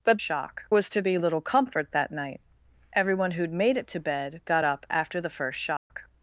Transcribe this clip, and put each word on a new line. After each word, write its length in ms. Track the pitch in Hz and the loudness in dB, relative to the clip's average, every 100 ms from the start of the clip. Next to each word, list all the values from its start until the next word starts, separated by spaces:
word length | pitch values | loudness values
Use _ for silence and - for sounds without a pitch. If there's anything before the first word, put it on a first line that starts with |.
But 160 | - 220 | 4 4
shock 440 | - 151 - - - | 2 -4 -4 -12 2
was 180 | 208 202 | 2 4
to 100 | 214 | 0
be 180 | 190 180 | 0 2
little 220 | 170 160 | 2 0
comfort 500 | - 262 262 160 147 | 2 2 2 -2 -2
that 200 | 147 - | -2 -2
night. 300 | 151 139 135 _ _ _ _ _ | -4 -8 -10 _ _ _ _ _
Everyone 400 | 208 190 190 185 | 0 2 2 0
who'd 200 | 170 170 | -2 -4
made 240 | 170 226 262 | 2 2 2
it 100 | - | -4
to 100 | 175 | -6
bed 420 | 156 143 139 160 | -2 -2 -4 -8
got 200 | - 165 | 0 2
up 220 | 151 143 - | 2 -2 -2
after 300 | 160 160 180 | -2 -2 -4
the 100 | 156 | -6
first 300 | - 131 - | -4 -6 -4
shock. 440 | - 151 _ - - _ | -6 -6 _ -20 -20 _